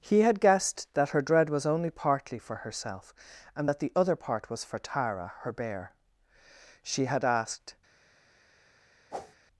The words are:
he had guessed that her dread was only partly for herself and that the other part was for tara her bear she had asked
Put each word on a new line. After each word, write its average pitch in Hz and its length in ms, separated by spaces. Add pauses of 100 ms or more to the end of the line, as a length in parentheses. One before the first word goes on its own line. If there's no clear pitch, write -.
he 208 180
had 220 200
guessed - 540
that 143 160
her 151 100
dread 156 300
was 147 160
only 165 240
partly 139 480
for 110 180
herself 107 580 (400)
and 147 160
that 147 120
the 147 160
other 180 200
part - 360
was 117 120
for - 160
tara 107 600
her 123 140
bear 101 420 (880)
she - 240
had 135 180
asked 117 520 (1800)